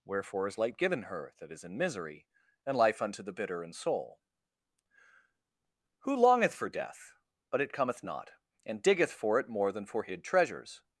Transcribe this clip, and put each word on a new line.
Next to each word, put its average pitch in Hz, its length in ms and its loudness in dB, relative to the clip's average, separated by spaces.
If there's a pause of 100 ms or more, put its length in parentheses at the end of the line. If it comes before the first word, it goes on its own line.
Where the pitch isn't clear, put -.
Wherefore 98 420 -2
is 98 100 -6
light 113 200 0
given 175 260 0
her 85 360 -10
that 78 120 -14
is 80 120 -14
in 87 140 -10
misery; 95 500 -4 (380)
and 135 120 -2
life 110 240 6
unto 104 220 -4
the 95 100 -10
bitter 90 300 -4
in 85 100 -12
soul? 95 480 -4 (1800)
Who 277 160 0
longeth 247 380 6
for 104 160 -6
death; - 460 -8 (340)
but 127 120 2
it 139 120 -2
cometh 127 300 -2
not; 80 280 -8 (340)
and 110 160 -6
diggeth 175 300 4
for 110 280 2
it 135 100 -4
more 101 220 0
than 104 140 -8
for 107 180 -4
hid 90 200 -8
treasures? 117 600 0 (160)